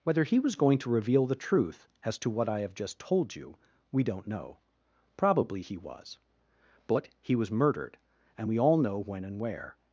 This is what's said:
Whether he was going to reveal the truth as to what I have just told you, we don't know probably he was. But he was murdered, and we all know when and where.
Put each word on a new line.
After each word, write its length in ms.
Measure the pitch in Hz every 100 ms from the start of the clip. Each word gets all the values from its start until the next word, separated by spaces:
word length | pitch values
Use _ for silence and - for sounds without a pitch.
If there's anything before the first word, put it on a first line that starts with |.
Whether 200 | 170 160
he 160 | 156 247
was 160 | 277
going 240 | 202 139 135
to 100 | 123
reveal 380 | 117 107 135 131
the 80 |
truth 520 | 131 - 185 87 - _ _
as 140 | 117 -
to 100 | 127
what 200 | 110 113
I 120 | 107
have 120 | 101
just 240 | 95 101 -
told 380 | - 190 127
you, 220 | 76 65 - _ _ _
we 120 | 135
don't 240 | 117 95 98
know 300 | 107 65 - _ _ _ _ _ -
probably 400 | 196 170 110 98
he 160 | 90 95
was. 400 | 82 62 - - _ _ _ _ _ _ -
But 220 | 117 - _
he 140 | -
was 160 | 123 107
murdered, 480 | 110 147 110 64 - _ _ _ -
and 100 | 110
we 100 | 113
all 200 | 135 160
know 200 | 117 101
when 280 | 101 95
and 160 | 95 101
where. 340 | 113 87 - - _